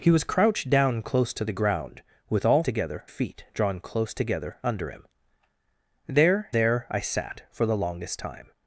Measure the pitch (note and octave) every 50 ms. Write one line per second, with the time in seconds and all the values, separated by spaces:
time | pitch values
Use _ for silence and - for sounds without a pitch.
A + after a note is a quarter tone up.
0 | - E3+ E3 D#3+ - - - - G3+ A3+ G#3+ - - C3 C#3 C3+ C#3 C3+ A#2+ A#2
1 | G#2+ - - B2+ B2+ - - - G#2+ G#2+ G2 F#2 G#2+ G#2 F#2+ E2 C#2 A#1+ - -
2 | _ _ _ _ _ _ A2 G2+ - A2+ B2+ D#3 E3 C#3 A2 G#2+ F2 D2 D2+ D2+
3 | - - - - C3 A2+ - - - _ _ - A2 G2 F#2+ F#2 - - - A2+
4 | A2+ - - - A#2+ G#2 G2+ D#2+ D2 D#2+ - _ - B2 A2+ F#2+ F2 C#2+ G#1 G#1
5 | - _ _ _ _ _ _ _ _ _ _ _ _ _ _ _ _ _ _ _
6 | _ - C3 C#3 D#3 F3 F#3+ G#3 G#3 - - A2+ A2+ A2+ A#2 A#2+ - - - G#2
7 | - - - - C2+ - - - - _ _ - A#2 A2 A2 G#2 F2+ F2 F2 F2
8 | F2+ - - - - D#2+ - - - - _ _ _